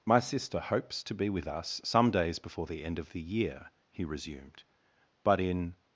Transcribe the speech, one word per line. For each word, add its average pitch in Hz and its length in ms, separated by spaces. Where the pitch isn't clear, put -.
"My 117 140
sister - 400
hopes - 440
to - 100
be 101 160
with 90 180
us 78 360
some 117 260
days 85 300
before - 260
the 80 180
end 82 140
of 80 140
the 87 100
year," 82 500
he - 120
resumed. 73 600
"But 98 180
in 90 360